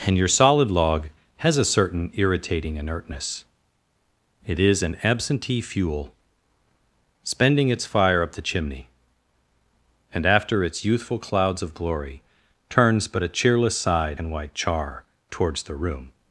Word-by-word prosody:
And 95 -1 +3
your 90 0 +3
solid 135 +5 +6
log 80 -3 +1 0.3
has 160 -1 +2
a 135 - +3
certain 90 -3 +1
irritating 90 -5 -1
inertness. 80 +3 -7 1.0
It 85 - -5
is 100 +1 +4
an 90 -2 -3
absentee 120 +2 0
fuel, 85 -10 -5 1.1
spending 135 +1 +3
its 120 - -1
fire 95 -4 +3
up 85 - -6
the - - -11
chimney, 65 -4 -5 1.2
and 80 -2 -4
after 105 +1 +4
its 85 -1 -4
youthful 120 +2 -1
clouds 95 -4 -1
of 85 -2 -8
glory 75 -5 -6 0.4
turns 115 -4 +4
but 110 -4 -3
a 90 - -2
cheerless 120 +1 +2
side 80 -5 0
and 80 -1 -7
white 75 -1 -8
char 75 -3 -4 0.3
towards - - -2
the - - -11
room. 70 -5 -7
90 Hz, 140 wpm, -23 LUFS, 80-110 Hz, 1.2 s, solid